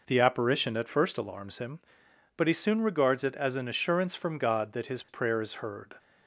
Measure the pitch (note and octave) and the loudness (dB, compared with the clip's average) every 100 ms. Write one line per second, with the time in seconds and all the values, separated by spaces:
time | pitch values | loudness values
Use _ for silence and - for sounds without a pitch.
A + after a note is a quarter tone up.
0 | - B2+ B2 - A#2+ C#3 C3 A2+ A#2 C#3+ | 2 6 6 4 2 2 0 -2 0 2
1 | F3+ - G2+ F#2+ G2+ - B2 D3+ _ _ | 2 0 -6 -10 -12 -10 -10 -10 _ _
2 | _ _ _ - E3 D#3+ G#3 A3 A3 D#3 | _ _ _ 0 2 2 2 2 0 4
3 | C3+ C3 C3+ C3 C#3 C3 B2 A2+ - F3 | 4 4 -2 -2 -2 -2 -2 -2 0 0
4 | F#3 - F3 D#3 B2 A2+ A2 A#2+ - B2+ | 0 -4 -6 -2 0 0 -2 -6 -6 -8
5 | - - A#2+ A2+ A2 - A2+ G2+ G#2 - | -8 -4 0 0 -2 -8 -10 -10 -14 -20
6 | _ _ | _ _